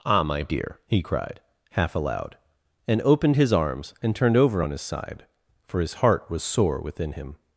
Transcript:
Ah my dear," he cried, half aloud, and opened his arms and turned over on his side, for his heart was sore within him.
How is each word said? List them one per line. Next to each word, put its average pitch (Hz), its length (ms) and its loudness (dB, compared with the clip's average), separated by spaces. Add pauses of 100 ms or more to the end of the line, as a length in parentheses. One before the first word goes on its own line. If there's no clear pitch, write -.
Ah 101 180 2
my 76 180 -2
dear," 73 460 -4
he 95 160 2
cried, - 400 -6 (300)
half 85 220 -2
aloud, 58 440 -4 (500)
and 110 140 2
opened 147 340 4
his 135 160 2
arms 76 500 -2
and 110 140 0
turned 120 220 4
over 117 240 4
on 76 100 0
his 71 120 -6
side, - 440 -10 (400)
for 92 140 -4
his 80 140 -2
heart - 360 2
was 82 140 -4
sore 78 360 0
within 76 340 -8
him. 69 240 -12 (200)